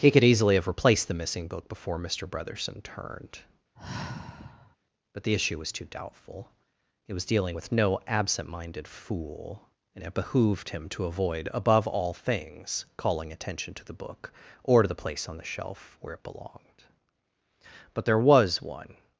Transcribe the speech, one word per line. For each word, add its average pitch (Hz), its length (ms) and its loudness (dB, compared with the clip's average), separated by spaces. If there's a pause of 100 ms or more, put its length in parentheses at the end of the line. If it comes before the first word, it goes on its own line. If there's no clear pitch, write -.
He 143 80 10
could 139 140 8
easily 110 320 8
have 92 100 2
replaced 104 440 4
the - 40 -2
missing 85 340 -6
book 87 220 -10
before - 300 -6
Mister - 260 -6
Brotherson - 560 -10
turned. - 600 -14 (1700)
But 101 100 -12
the 110 100 2
issue 90 240 0
was 80 140 -8
too - 140 -10
doubtful. - 640 -14 (580)
He 107 60 -6
was 90 100 -4
dealing 92 320 0
with 82 180 -8
no 104 360 4
absent 104 420 -2
minded 85 400 -10
fool, 82 800 -8 (260)
and 98 80 -14
it - 120 -10
behooved 104 560 2
him 80 180 -8
to - 160 -4
avoid 85 480 -2
above 110 340 4
all 90 280 -2
things 85 720 -6 (100)
calling 80 340 -2
attention 85 440 -10
to - 100 -16
the - 80 -14
book - 400 -14 (300)
or 123 180 6
to 98 80 4
the 87 60 -2
place - 340 -8
on 80 80 -10
the 80 80 -16
shelf - 560 -12
where - 140 -10
it - 80 -18
belonged. - 640 -18 (1080)
But - 140 -2
there 110 120 6
was 120 440 8
one 78 320 -12 (240)